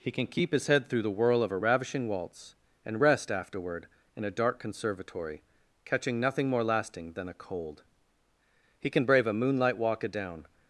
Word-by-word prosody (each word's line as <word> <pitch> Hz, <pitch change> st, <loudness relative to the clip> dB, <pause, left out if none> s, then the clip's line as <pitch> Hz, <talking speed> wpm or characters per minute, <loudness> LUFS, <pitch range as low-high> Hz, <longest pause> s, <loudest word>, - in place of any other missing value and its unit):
He 125 Hz, -, -4 dB
can 125 Hz, 0 st, -2 dB
keep 175 Hz, -, -1 dB
his 145 Hz, -3 st, +1 dB
head 145 Hz, -4 st, +4 dB
through 120 Hz, -3 st, 0 dB
the 105 Hz, -3 st, -3 dB
whirl 120 Hz, +1 st, +5 dB
of 95 Hz, -, -2 dB
a 95 Hz, -, -1 dB
ravishing 125 Hz, +4 st, +1 dB
waltz, 95 Hz, -6 st, -7 dB, 0.3 s
and 110 Hz, +3 st, -5 dB
rest 150 Hz, 0 st, +5 dB
afterward 90 Hz, -3 st, -6 dB, 0.3 s
in 105 Hz, -, -7 dB
a 100 Hz, -, -3 dB
dark -, -, 0 dB
conservatory, 75 Hz, -1 st, -6 dB, 0.4 s
catching 115 Hz, -, -1 dB
nothing 135 Hz, +2 st, +1 dB
more 120 Hz, -3 st, +1 dB
lasting 110 Hz, -7 st, -2 dB
than 90 Hz, -1 st, -8 dB
a -, -, -12 dB
cold. 80 Hz, -3 st, -10 dB, 0.9 s
He 140 Hz, -, -3 dB
can 140 Hz, -3 st, +2 dB
brave 130 Hz, -3 st, +7 dB
a 110 Hz, -, +1 dB
moonlight 125 Hz, +2 st, +2 dB
walk 115 Hz, -1 st, -1 dB
adown 90 Hz, -7 st, -6 dB
115 Hz, 185 wpm, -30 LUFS, 95-130 Hz, 0.9 s, brave